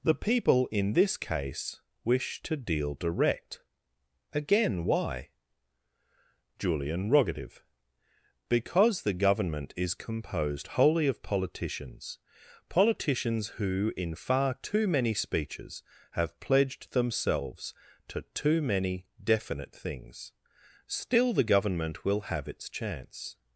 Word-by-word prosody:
The 160 Hz, -, +4 dB
people 210 Hz, -, +3 dB
in 100 Hz, -1 st, +1 dB
this 190 Hz, +2 st, +5 dB
case 70 Hz, -5 st, -4 dB, 0.2 s
wish 125 Hz, +3 st, 0 dB
to 160 Hz, -, -1 dB
deal 75 Hz, -, -2 dB
direct." 85 Hz, +5 st, 0 dB, 0.7 s
"Again 150 Hz, -, +2 dB
why?" -, -, -1 dB, 1.3 s
Julian 85 Hz, +5 st, -1 dB
rogative. 145 Hz, -2 st, +2 dB, 0.9 s
"Because 185 Hz, -, +4 dB
the 100 Hz, -4 st, -1 dB
Government 90 Hz, -7 st, +1 dB
is 90 Hz, 0 st, -2 dB
composed 85 Hz, -11 st, -4 dB
wholly 155 Hz, 0 st, +6 dB
of 135 Hz, -, 0 dB
politicians, 95 Hz, -9 st, -4 dB, 0.5 s
politicians 125 Hz, -, +1 dB
who, 100 Hz, +2 st, 0 dB
in 85 Hz, -3 st, -3 dB
far 130 Hz, +9 st, +1 dB
too 215 Hz, +1 st, +1 dB
many 125 Hz, -, +2 dB
speeches, 75 Hz, -6 st, -3 dB, 0.3 s
have 85 Hz, -1 st, -2 dB
pledged 135 Hz, -1 st, +1 dB
themselves 120 Hz, -2 st, -1 dB, 0.4 s
to -, -, -5 dB
too 155 Hz, +2 st, +3 dB
many 95 Hz, -7 st, -1 dB, 0.2 s
definite 110 Hz, -1 st, 0 dB
things. -, -, -9 dB, 0.5 s
Still, 245 Hz, +1 st, +2 dB
the 115 Hz, -, +2 dB
Government 90 Hz, -6 st, +1 dB
will 100 Hz, +1 st, 0 dB
have -, -, -3 dB
its -, -, -8 dB
chance." -, -, -7 dB
110 Hz, 110 wpm, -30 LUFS, 90-140 Hz, 1.3 s, wholly